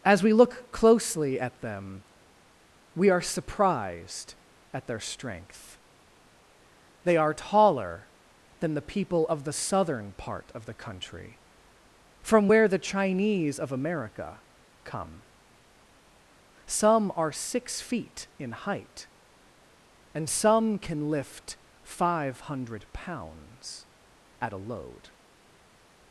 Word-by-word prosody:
As 200 0 +6
we 220 0 +6
look 245 +1 +5
closely 220 - +4
at 125 0 -7
them 100 -4 -11 0.9
we 190 +4 +5
are 180 -2 +4
surprised 175 - -2 0.4
at - - -9
their - - -6
strength. - - -11 1.2
They 175 -1 +4
are 155 -1 +3
taller 155 - +3 0.5
than 165 -2 -2
the 145 - -7
people 175 -5 -1
of 160 -4 -3
the 150 - -6
southern 155 - -1
part 95 - -12
of - - -14
the - - -13
country, 90 -1 -14 0.8
from 215 -2 +5
where 220 0 +7
the 190 -1 +1
Chinese 190 -6 -1
of 145 -3 -6
America 140 - -6 0.4
come. - - -12 1.4
Some 215 -2 +4
are 160 -3 -1
six 245 - -4
feet 245 -3 -7
in - - -10
height, - - -9 1.1
and 155 0 -5
some 220 -1 +3
can 150 -4 -6
lift 145 -4 -6 0.3
five 160 -8 -2
hundred 125 -7 -10
pounds 80 -1 -13 0.5
at - - -5
a 95 0 -11
load. 105 - -13
165 Hz, 110 wpm, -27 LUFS, 130-205 Hz, 1.4 s, where